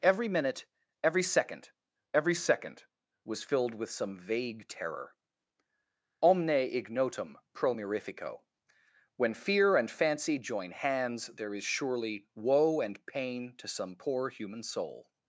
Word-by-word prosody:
Every 190 +6 +6
minute, 160 -10 0 0.4
every 185 +4 +5
second 185 0 +1 0.4
every 175 +4 +5
second, 175 0 0 0.4
was 110 0 -5
filled 125 -4 +1
with 115 0 -6
some 95 -2 -5
vague 110 +3 -4
terror. - - -7 1.1
Omne 165 -6 +6
ignotum 125 +2 -2
pro - - +2
mirifico. 105 -2 -6 0.7
When 120 -2 +2
Fear 200 - +5
and 115 - +3
Fancy 150 -1 +1
join 100 -7 -5
hands, 125 -1 -1
there 105 -3 -7
is 100 - -7
surely 115 -7 -1
woe 145 +8 +4
and 100 -1 -5
pain 125 -2 -5
to - - -13
some 90 -1 -5
poor 130 +3 -2
human 110 -2 -9
soul. - - -7
125 Hz, 130 wpm, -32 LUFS, 110-155 Hz, 1.1 s, Every